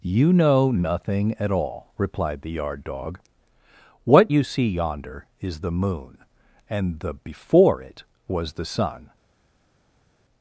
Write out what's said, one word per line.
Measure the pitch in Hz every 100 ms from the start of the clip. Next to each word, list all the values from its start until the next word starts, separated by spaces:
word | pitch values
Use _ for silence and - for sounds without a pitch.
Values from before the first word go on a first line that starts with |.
"You | 87 101 156
know | 180 156 135 135
nothing | 120 85 87 - 98 104 113
at | 101
all," | 95 71 58 -
replied | - 98 - 80 73
the | 82
yard | 80 73 71
dog. | 69 67 67 90 _ _ _ _ _ _ _ _
"What | - 147 139
you | 147
see | 131 - 120
yonder | 87 82 73 69 71 - _
is | 95 80
the | 85
moon, | 87 98 82 64 - _ _ _ _ _
and | 104 92 80
the | 87
before | 69 - 78 - 165 190 69
it | 65 - - _ -
was | 90 82
the | - 87
sun. | - 92 58 - _ _ _ _ _ _ _ _ _ _ _ _ _